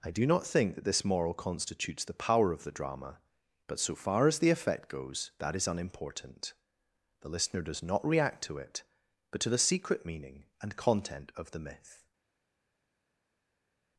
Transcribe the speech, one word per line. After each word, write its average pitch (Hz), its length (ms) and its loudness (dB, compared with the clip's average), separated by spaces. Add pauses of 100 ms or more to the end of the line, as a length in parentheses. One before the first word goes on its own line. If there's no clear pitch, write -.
I 85 60 -4
do 95 160 2
not 175 220 4
think 107 280 4
that - 80 -10
this - 220 2
moral 87 280 2
constitutes - 720 -4
the - 80 -10
power 110 380 4
of 76 120 -4
the - 80 -8
drama, 67 480 -8 (480)
but 73 120 -6
so - 140 0
far 107 340 4
as 156 120 4
the 165 100 6
effect - 400 0
goes, 65 480 -8
that 76 180 -2
is 95 120 0
unimportant; 85 880 -6 (680)
the - 100 -12
listener 87 320 -2
does 78 220 -6
not 90 200 0
react 151 420 2
to 73 120 -8
it, - 240 -10 (480)
but - 120 -4
to - 80 0
the 120 100 2
secret - 460 2
meaning 71 400 -10 (160)
and 104 160 -8
content 95 580 0
of 85 160 -10
the 82 80 -8
myth. - 480 -14 (1900)